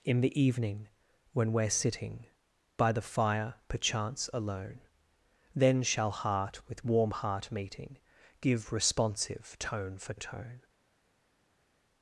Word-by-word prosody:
In 125 -2 +3
the 130 +3 +3
evening, 110 -5 +1 0.4
when 115 -3 +1
we're 110 -2 +2
sitting - - 0 0.5
By 115 -1 +5
the 115 -1 -2
fire, 110 +1 0
perchance 115 +1 -1
alone, 100 -6 -5 0.7
Then 130 -1 +6
shall 110 -2 +2
heart 100 -1 -3
with - - -11
warm 115 -2 +4
heart 100 +1 -4
meeting, 110 +7 -9 0.4
Give 120 -5 +1
responsive 110 0 +1
tone 95 -3 -5
for 105 +2 -8
tone. 120 +4 -11
110 Hz, 115 wpm, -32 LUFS, 105-120 Hz, 0.7 s, Then